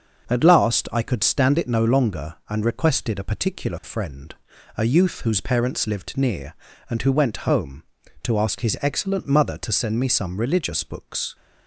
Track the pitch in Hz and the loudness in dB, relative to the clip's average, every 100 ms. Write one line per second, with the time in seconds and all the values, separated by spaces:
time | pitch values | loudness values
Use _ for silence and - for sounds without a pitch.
0 | _ _ - 123 160 160 107 - - 117 | _ _ -2 4 6 8 6 0 -2 -4
1 | - 117 - - 131 143 - 113 113 135 | -2 0 0 2 2 2 2 2 4 4
2 | 120 82 76 - - 107 110 - 160 - | 2 0 -6 -10 -6 -2 0 2 0 2
3 | - 95 - - 190 - - 85 - 113 | -2 -4 -2 -2 -2 -2 -6 -6 -6 -6
4 | 90 67 71 - _ - - - 113 151 | -4 -8 -14 -18 _ -20 -12 -2 2 4
5 | 185 - 117 107 - 123 123 - 110 101 | 4 0 -2 -2 0 0 0 -2 -4 -4
6 | - - 131 85 69 - - - - 117 | -4 0 0 0 -8 -14 -20 -20 -6 0
7 | 135 135 131 - - 139 73 67 _ _ | 2 2 0 0 0 0 -2 -12 _ _
8 | - - - 107 107 - 117 - 147 - | -20 -10 -2 0 0 -2 -4 -2 -2 -4
9 | 190 196 127 143 107 78 - - 113 113 | -4 -4 2 2 2 -4 -6 -4 -2 -2
10 | 131 - 90 92 123 175 - 82 - - | -2 -2 -4 -2 0 0 -2 -8 -8 -12
11 | _ - - - _ _ | _ -10 -10 -12 _ _